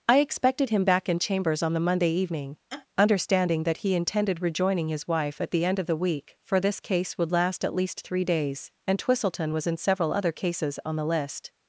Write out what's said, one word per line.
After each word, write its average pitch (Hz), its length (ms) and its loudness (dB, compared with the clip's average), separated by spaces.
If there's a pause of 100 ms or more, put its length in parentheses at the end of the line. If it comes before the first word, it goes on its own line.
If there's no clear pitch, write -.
I 262 120 6
expected 262 500 2
him 208 140 2
back 185 240 2
in 175 120 0
chambers 175 440 0
on 165 100 0
the 165 60 2
Monday 175 320 2
evening, 160 460 -2 (400)
understanding 185 680 2
that 160 140 0
he 190 160 0
intended 180 480 0
rejoining 175 460 0
his 156 200 -4
wife 151 320 -2
at 170 100 -4
the 165 140 2
end 190 140 2
of 180 80 -2
the 165 100 0
week; 165 460 -2
for 190 180 0
this 196 200 0
case - 380 -2
would 165 140 0
last 175 320 0
at - 100 -2
least 185 280 -2
three 185 220 -2
days, 151 480 -2 (140)
and 190 120 0
Twistleton 175 560 0
was 160 140 -2
in 165 100 0
several 180 360 0
other 180 200 0
cases 165 520 -4
on 156 120 -4
the 151 100 -2
list. 156 440 -4 (180)